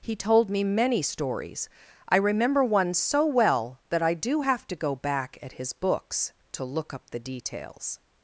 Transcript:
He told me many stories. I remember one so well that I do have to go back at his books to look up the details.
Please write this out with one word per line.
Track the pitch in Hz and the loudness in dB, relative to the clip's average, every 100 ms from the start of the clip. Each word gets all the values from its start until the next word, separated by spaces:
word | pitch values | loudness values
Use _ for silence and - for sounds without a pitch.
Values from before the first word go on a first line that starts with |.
He | - | -6
told | 220 208 226 208 | -6 4 4 4
me | 196 | 0
many | 196 202 254 233 | 0 2 2 2
stories. | 147 - 139 113 85 - - - - - - | -2 -4 -2 -2 -6 -10 -12 -14 -20 -20 0
I | 196 | 2
remember | 202 214 240 277 | 4 2 2 2
one | 254 208 180 | 4 2 2
so | 180 - 285 | 0 0 2
well | 311 247 202 131 117 127 _ | 2 4 4 4 0 -12 _
that | 165 | 0
I | 165 | 0
do | 170 220 302 | 0 -2 0
have | 269 254 - | 0 -2 -4
to | 170 | -4
go | 151 131 | -4 -2
back | 143 139 127 - | -2 -4 -4 -12
at | 127 | -14
his | - 131 | -10 -10
books | - 190 151 _ - - _ _ | -4 0 0 _ -6 -6 _ _
to | - | -8
look | 131 147 151 | -6 -6 -6
up | 135 _ | -12 _
the | 120 | -8
details. | 120 127 - 95 - - - - _ _ | -8 -8 -8 -10 -12 -12 -12 -12 _ _